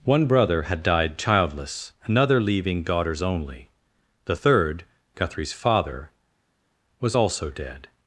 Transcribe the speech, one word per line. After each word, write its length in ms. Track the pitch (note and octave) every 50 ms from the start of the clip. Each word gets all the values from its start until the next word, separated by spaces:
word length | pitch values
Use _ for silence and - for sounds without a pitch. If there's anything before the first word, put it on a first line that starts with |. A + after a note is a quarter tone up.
| _
One 220 | B2+ C3+ D#3 D#3+
brother 380 | B2+ C3 C3 A2+ F2+ E2+ D#2+ D2+
had 180 | D#2+ F#2 E2
died 380 | D#2+ F#2 E2+ E2 D#2+ D#2 D2+ -
childless; 720 | - A#2 G#2+ G2 F2 D#2 C#2+ D2 C#2 C2+ - - - - _ _ _
another 360 | - A2 B2 C#3 C3 C#3 B2
leaving 400 | G#2+ G2+ G#2 G2 F2+ F#2+ F2+ F2
daughters 400 | E2 F#2 F2+ E2+ E2+ E2 D#2+ D#2
only; 480 | F2+ F#2 F#2 E2+ D2+ C#2 C2 - - _ _ _ _ _ _ _ _ _ _ _ _
the 100 | -
third, 520 | F2 - - C#3+ C#3 G#2 E2 D2+ D#2 E2 - _ _ _ _ _ _
Guthrie's 340 | - F#2 - - - D#2 -
father, 640 | - - - A#2+ A2+ G2+ D#2+ D2 C2 C2+ D2+ - _ _ _ _ _ _ _ _ _ _ _ _ _ _ _ _ _ _
was 160 | B2 A#2 -
also 360 | B2+ A2+ F#2+ - - E2+ D2
dead. 400 | C#2+ - C#2+ C2 C2+ C#2+ - _ _ _ _